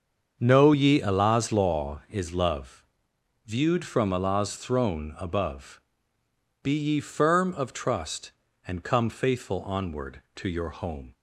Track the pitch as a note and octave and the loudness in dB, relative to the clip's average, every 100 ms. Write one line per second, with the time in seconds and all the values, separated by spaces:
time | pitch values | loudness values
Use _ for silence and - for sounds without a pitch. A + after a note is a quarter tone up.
0 | _ _ _ _ A#2+ C3 D3 C#3+ C#3 C#3 | _ _ _ _ 6 8 8 8 4 4
1 | G2+ F#2+ G#2 A#2 A2+ G#2+ F#2+ D#2 C#2+ D2 | 2 2 4 2 2 0 2 0 -4 -10
2 | - G#2+ E2 F2+ F2 D2 C2+ - _ _ | -8 -8 -4 0 0 0 -8 -20 _ _
3 | _ _ _ _ - A2+ D#3 F3 D#3 C3+ | _ _ _ _ -8 -2 0 0 -2 0
4 | G2+ F2+ F#2+ G2+ G2+ - - B2+ A#2 D#2 | 0 0 0 -2 -2 -8 -4 0 0 -2
5 | D2+ D2 F2+ G2+ F2 C#2 - - _ _ | -8 -10 -4 -4 -4 -8 -18 -20 _ _
6 | _ _ _ _ _ _ C#3 D3+ D3 D3 | _ _ _ _ _ _ -4 -2 0 -2
7 | - - D#3 F3 F#3 F3+ C3 - - G#2+ | -4 0 2 4 0 -4 -6 -4 -4 -2
8 | D#2 - - _ _ _ - F2+ - B2 | -6 -12 -14 _ _ _ -8 -8 0 0
9 | A2+ - C3 B2 - F#2+ G2 F#2+ F#2 D2+ | 0 0 -2 -2 -4 -6 -2 -4 -4 -6
10 | C2+ - _ - G2 E2+ E2 - F2+ D2 | -10 -14 _ -8 -4 -4 -6 -6 -8 -8
11 | C2 _ | -14 _